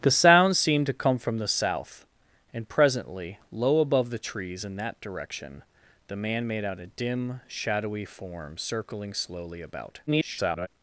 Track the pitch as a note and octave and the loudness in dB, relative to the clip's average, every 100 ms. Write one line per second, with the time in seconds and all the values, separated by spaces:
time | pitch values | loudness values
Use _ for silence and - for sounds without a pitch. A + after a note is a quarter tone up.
0 | C#3 C3+ F3 F3 F#3+ F#3 - D3 C#3+ B2+ | 4 6 10 10 8 4 2 2 2 2
1 | C3+ B2+ - A2+ G#2 - G2 D#2+ - - | 2 2 0 -2 -2 0 0 -2 -6 -18
2 | _ _ _ _ _ A#2+ A2+ - D3 B2+ | _ _ _ _ _ -10 -4 4 4 4
3 | C2 F#2 F2 G2+ _ A2 B2 D#3 D3 C3+ | -6 -8 -8 -10 _ 0 2 4 4 2
4 | A#2+ A#2 - G#2+ F#2 F2+ G2+ F#2+ A2 - | 2 -4 -6 -6 -6 -6 -8 -6 -6 -8
5 | G#2 F2+ C#2+ - C#2 C#2+ - _ _ _ | -8 -8 -8 -10 -12 -16 -20 _ _ _
6 | - G2+ G#2+ A2+ A#2 A2 G2+ F#2+ F#2 - | -10 -6 -2 -2 -2 -2 -4 -6 -12 -6
7 | A#2+ B2 B2 B2+ - - - G#2 G#2+ G#2+ | -4 -2 -4 -8 -12 -6 -2 -2 -2 -6
8 | G2 - F#2 E2+ D2+ D#2+ - A2+ G#2 G#2 | -8 -10 -10 -10 -10 -10 -6 -6 -6 -8
9 | G#2 G2 - F2 E2+ F2 D#2 C#2+ A1 - | -6 -8 -8 -8 -8 -10 -10 -10 -12 -10
10 | - D3+ - - F#2 E2+ F2+ _ | 0 0 0 -2 -2 -2 -6 _